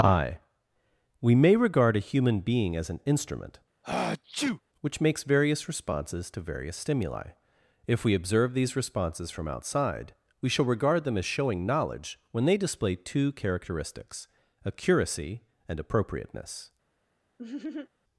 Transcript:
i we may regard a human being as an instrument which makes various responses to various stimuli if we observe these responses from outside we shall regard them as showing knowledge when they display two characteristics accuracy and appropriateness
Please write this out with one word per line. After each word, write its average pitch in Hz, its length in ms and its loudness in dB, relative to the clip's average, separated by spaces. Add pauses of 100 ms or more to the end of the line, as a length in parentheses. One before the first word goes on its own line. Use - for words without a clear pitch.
i 85 380 4 (800)
we 120 140 6
may 160 200 10
regard 147 400 4
a 101 120 0
human 123 320 2
being 101 360 0
as 82 140 -4
an 82 160 -6
instrument - 540 -2 (1200)
which 147 220 -4
makes 156 220 2
various 147 440 2
responses 87 640 -6
to - 100 -10
various 76 380 -8
stimuli 87 540 -4 (540)
if 120 200 0
we 107 80 6
observe 110 400 2
these 131 200 0
responses 90 560 -4
from 80 160 -6
outside 76 680 -4 (260)
we 131 80 -2
shall 139 160 2
regard 139 400 2
them 117 140 0
as 90 80 -2
showing 104 400 -2
knowledge 95 520 -4 (140)
when 117 140 0
they 185 100 4
display 113 400 -2
two 139 360 -2
characteristics - 960 -6 (360)
accuracy 101 760 -2 (260)
and 82 100 -4
appropriateness - 920 -4 (1500)